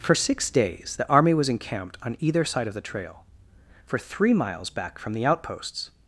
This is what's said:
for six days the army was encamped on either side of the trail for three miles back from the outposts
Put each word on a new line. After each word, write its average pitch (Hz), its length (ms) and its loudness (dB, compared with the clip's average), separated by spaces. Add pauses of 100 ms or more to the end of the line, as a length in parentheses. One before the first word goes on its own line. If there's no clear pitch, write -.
for 165 140 6
six - 360 0
days 95 500 0
the 127 100 -4
army 151 260 6
was 147 140 2
encamped 104 540 -4
on 117 160 -6
either 160 260 0
side 123 220 -2
of 101 80 -6
the 107 60 -6
trail 92 440 -10 (640)
for - 100 -2
three 220 380 2
miles 95 340 -2
back - 300 -8
from 107 160 -6
the 110 100 -2
outposts - 680 -2 (160)